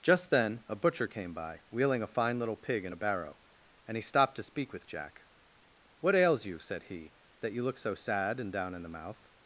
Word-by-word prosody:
Just 180 +1 +5
then 115 -1 +4
a 110 - -4
butcher 120 0 +2
came 100 -6 -8
by, 80 -1 -8
wheeling 130 +1 +3
a 105 - -3
fine 120 +2 +1
little 115 -2 -2
pig 100 -1 -2
in 90 - -7
a 90 - -9
barrow, 100 -2 -2 0.5
and 110 0 -5
he - - -2
stopped 135 +5 +4
to - - -7
speak 140 -4 -6
with - - -11
Jack. 75 0 -10 0.8
"What 195 +4 +5
ails 165 - +6
you," 90 -5 -8
said - - -7
he, 80 -8 -13 0.2
"that - - -3
you 120 - -3
look 130 +1 -2
so - - -2
sad 100 +4 -1
and 100 -6 -6
down 90 -2 -3
in 85 - -10
the 85 -1 -11
mouth?" 80 -1 -12
110 Hz, 230 wpm, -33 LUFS, 90-130 Hz, 0.8 s, ails